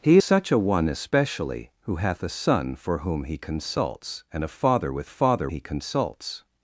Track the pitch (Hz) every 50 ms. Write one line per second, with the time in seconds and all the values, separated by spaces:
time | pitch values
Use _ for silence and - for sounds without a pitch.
0 | - 151 165 190 - - 196 196 - - 147 113 98 98 98 87 80 80 71 -
1 | - - - 139 143 - - - 80 67 62 58 57 - _ _ _ - 95 80
2 | 104 98 90 - - 82 - - - 170 135 85 65 65 65 - - - 85 78
3 | 78 90 82 76 67 69 78 76 - - 78 78 - - - 151 117 65 58 -
4 | - - - - _ _ - 78 80 85 - - - 131 127 113 82 69 67 71
5 | 71 - - - 139 131 123 98 78 67 80 71 - - 78 71 - - - 143
6 | 117 80 - _ - - - - _ _ _ _